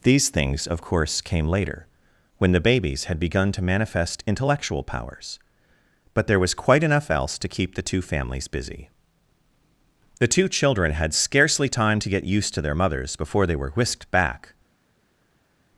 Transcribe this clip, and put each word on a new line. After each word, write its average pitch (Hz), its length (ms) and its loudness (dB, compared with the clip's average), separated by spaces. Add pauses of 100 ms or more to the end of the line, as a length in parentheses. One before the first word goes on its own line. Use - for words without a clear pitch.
These 135 260 4
things, 69 360 -2
of 85 160 -6
course, 80 400 -2
came 80 260 -2
later, 87 380 -4 (540)
when 90 140 6
the 87 80 4
babies 92 420 2
had 82 160 -4
begun 95 320 0
to 95 100 -6
manifest 92 640 -2
intellectual 131 560 -2
powers, - 560 -10 (800)
but - 100 2
there 101 140 4
was 90 160 2
quite - 280 4
enough 147 280 2
else 67 260 0
to - 100 -6
keep - 280 -4
the 98 80 -6
two 92 180 -2
families 65 460 -6
busy. - 420 -10 (1300)
The 123 80 2
two 185 220 2
children 104 440 2
had 80 200 -2
scarcely 139 560 2
time 107 320 0
to 104 100 -6
get 95 140 -2
used 98 300 -2
to 80 80 -2
their 76 140 -2
mothers 76 420 -2
before 101 300 0
they 85 100 0
were 69 140 -4
whisked - 400 -4
back. 82 440 0 (1200)